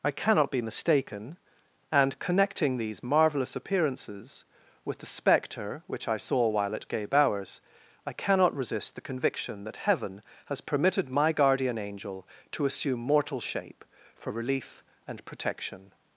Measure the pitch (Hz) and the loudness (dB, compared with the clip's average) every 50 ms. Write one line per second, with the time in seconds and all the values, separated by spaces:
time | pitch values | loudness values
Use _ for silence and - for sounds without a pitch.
0 | - 147 143 - - 220 214 170 143 - - 127 113 110 - - - - 156 139 | -2 -2 -4 0 2 4 4 4 4 4 2 -2 -2 -2 -6 -2 2 4 4 4
1 | 131 - 120 101 104 127 170 _ _ _ _ _ _ _ _ _ _ _ - 143 | 2 -2 -8 -8 -8 -10 -12 _ _ _ _ _ _ _ _ _ _ _ 4 4
2 | 135 139 - _ - - 175 190 196 202 - - 170 135 127 123 113 110 107 - | 4 4 0 _ -2 0 4 4 2 2 2 0 0 0 2 0 -2 -4 -4 -6
3 | - 120 143 156 160 160 147 143 127 - - 131 _ - 190 190 165 139 127 - | -2 2 4 4 4 4 4 0 -4 -2 -4 -8 _ -2 0 0 0 0 -2 -4
4 | - - 101 101 113 135 - - - _ _ _ _ _ _ _ _ - 127 - | -8 -10 -10 -12 -12 -14 -16 -18 -18 _ _ _ _ _ _ _ _ -6 -6 -6
5 | - - - - _ 196 170 147 - - - 123 104 101 120 160 _ - - 117 | -8 -10 -10 0 _ 4 4 4 2 -4 -8 -6 -6 -6 -6 -8 _ -8 -8 -6
6 | - 127 113 107 - - - 127 120 113 107 107 101 101 104 - - _ 127 110 | -2 -2 -2 -2 0 0 2 2 4 4 2 2 0 0 -2 -6 -4 _ -4 -4
7 | 104 98 - 143 147 127 104 101 98 - - - _ _ _ - - _ _ _ | -2 2 4 4 4 4 2 0 -4 -6 -10 -12 _ _ _ -20 -20 _ _ _
8 | _ 143 127 - - 202 196 190 185 170 - 147 127 - 120 104 - - _ - | _ -10 -10 -6 0 2 4 4 4 2 2 -2 -4 -2 -2 -4 -4 -6 _ -12
9 | _ - 131 127 139 143 - - - - 110 101 101 110 - - - 208 190 135 | _ -8 -4 0 0 0 0 -2 -8 -6 -8 -8 -8 -10 -10 -2 2 2 2 2
10 | 113 98 95 101 _ - - - _ - 143 135 _ - 151 139 151 185 180 202 | 0 -6 -6 -10 _ -20 -20 -20 _ -6 -6 -6 _ -2 0 4 4 4 2 2
11 | 156 127 131 143 147 160 156 - 143 139 135 131 135 127 120 113 104 101 101 98 | -2 0 2 2 2 2 4 4 4 4 4 4 0 -2 0 -2 -4 -6 -6 -8
12 | - 104 95 95 - _ - - _ _ - - 147 135 - - - 135 127 120 | -8 -8 -8 -8 -12 _ -20 -20 _ _ -4 -2 -2 -2 -2 -2 -2 -2 -2 -2
13 | 117 131 147 147 147 - 147 123 - - - 95 90 - - _ - _ _ _ | 2 2 2 2 2 0 -6 -6 -6 -4 -6 -6 -6 -8 -18 _ -20 _ _ _
14 | - - _ _ - 135 107 113 117 123 139 131 - - - - _ _ _ _ | -20 -20 _ _ -8 -6 -4 -4 -2 -2 -2 -2 -4 -10 -20 -20 _ _ _ _
15 | _ - 117 104 _ - - - - 120 92 - - - 107 95 98 98 _ _ | _ -10 -10 -10 _ -14 -12 -4 -4 -4 -4 -4 -8 -10 -10 -12 -16 -20 _ _
16 | _ _ _ | _ _ _